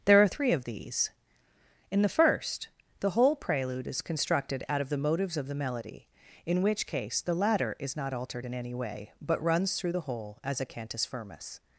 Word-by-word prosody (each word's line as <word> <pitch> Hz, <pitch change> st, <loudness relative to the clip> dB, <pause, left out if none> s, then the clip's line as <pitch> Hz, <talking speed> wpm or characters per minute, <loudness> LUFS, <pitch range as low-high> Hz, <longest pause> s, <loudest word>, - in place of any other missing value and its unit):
There 200 Hz, 0 st, +11 dB
are 210 Hz, -, +8 dB
three 255 Hz, +7 st, +2 dB
of 135 Hz, -7 st, +1 dB
these. 115 Hz, -4 st, -1 dB, 0.8 s
In 200 Hz, +1 st, +4 dB
the 205 Hz, -, +5 dB
first, 325 Hz, +6 st, +3 dB, 0.3 s
the 200 Hz, -, +2 dB
whole 255 Hz, -, +6 dB
prelude 130 Hz, -, -2 dB
is -, -, -2 dB
constructed 140 Hz, -4 st, -1 dB
out 145 Hz, -1 st, +1 dB
of 135 Hz, -, -3 dB
the 145 Hz, -, -1 dB
motives 165 Hz, +5 st, 0 dB
of 140 Hz, -3 st, -2 dB
the 145 Hz, -, -5 dB
melody, 125 Hz, -6 st, -5 dB, 0.4 s
in 180 Hz, +2 st, +1 dB
which 210 Hz, +1 st, +2 dB
case -, -, -1 dB
the 175 Hz, -, -1 dB
latter 205 Hz, +3 st, +2 dB
is 140 Hz, 0 st, -5 dB
not 135 Hz, -2 st, -3 dB
altered 125 Hz, 0 st, -5 dB
in 125 Hz, 0 st, -6 dB
any 125 Hz, 0 st, -5 dB
way, 105 Hz, -4 st, -6 dB
but 165 Hz, -2 st, 0 dB
runs 170 Hz, +4 st, +2 dB
through 175 Hz, -2 st, -1 dB
the 180 Hz, +1 st, -1 dB
whole 115 Hz, -7 st, -7 dB
as 135 Hz, -1 st, -2 dB
a -, -, 0 dB
cantus 115 Hz, -1 st, -3 dB
firmus. 115 Hz, -7 st, -10 dB
145 Hz, 205 wpm, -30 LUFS, 125-180 Hz, 0.8 s, There